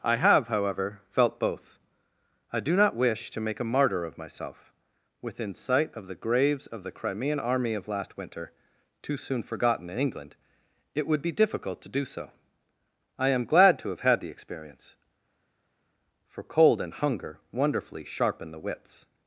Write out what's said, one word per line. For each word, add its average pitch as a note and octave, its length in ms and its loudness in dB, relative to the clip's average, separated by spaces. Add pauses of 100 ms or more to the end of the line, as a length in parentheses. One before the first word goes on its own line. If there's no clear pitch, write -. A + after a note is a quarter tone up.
I A#2 120 2
have, D#3 320 4
however, G2+ 640 -2
felt A#2+ 300 2
both. - 380 -4 (720)
I A#2+ 80 -2
do C3 160 0
not G3+ 200 4
wish A#2 340 2
to - 100 -8
make A2 200 -4
a A#2+ 60 -2
martyr A#2 380 2
of E2 140 -8
myself; D#2 560 -10 (480)
within G#2+ 320 -6
sight C3+ 400 0
of G2 140 -10
the F#2 80 -6
graves C3+ 520 0
of G#2 160 -10
the F2+ 80 -6
Crimean A#2 460 -4
Army B2 360 -2
of G#2 160 -6
last G2+ 260 -6
winter E2+ 380 -10 (480)
(too D3 160 -6
soon B2+ 260 -4
forgotten A2+ 460 -2
in F#2+ 100 -6
England), F2 380 -4 (580)
it D3 100 0
would D#3 160 0
be E3 120 -4
difficult C3 480 -2
to G#2 140 -16
do C#3 100 0
so. - 260 -10 (840)
I C3 140 0
am B2 120 0
glad E3+ 360 6
to G#2 100 -6
have F2+ 100 -6
had A#2+ 220 4
the F2 80 -8
experience. D#2 680 -14 (1300)
For - 180 -12
cold C#3 380 6
and E2+ 100 -4
hunger F2+ 480 -4 (100)
wonderfully A#2 540 -2
sharpen G2 480 -2
the D#2+ 80 -10
wits... - 460 -4 (200)